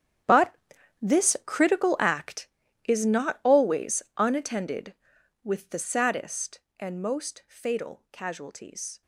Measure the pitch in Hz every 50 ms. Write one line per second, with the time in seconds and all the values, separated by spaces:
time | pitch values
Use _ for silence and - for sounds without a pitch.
0 | _ _ _ _ _ - 233 269 349 - _ _ _ _ - _ _ _ _ _
1 | 233 196 269 359 403 - - - _ - - - 311 349 392 359 - 370 330 -
2 | - 180 156 147 - - - - - _ _ _ _ _ _ _ _ - 233 214
3 | 220 220 214 226 262 320 - - _ 247 277 285 262 185 160 147 - - - -
4 | - _ _ - 208 233 262 294 294 - 240 208 185 151 135 - - - - _
5 | _ _ _ _ _ _ _ _ _ 220 196 196 - _ - 165 - - - 240
6 | 240 247 208 - - - - - - - - _ _ _ _ - 202 185 180 180
7 | 185 214 262 302 302 - - - _ _ - - - 240 240 220 - - - _
8 | _ _ - - 185 185 170 - 143 - - - - - - - - - - _
9 | _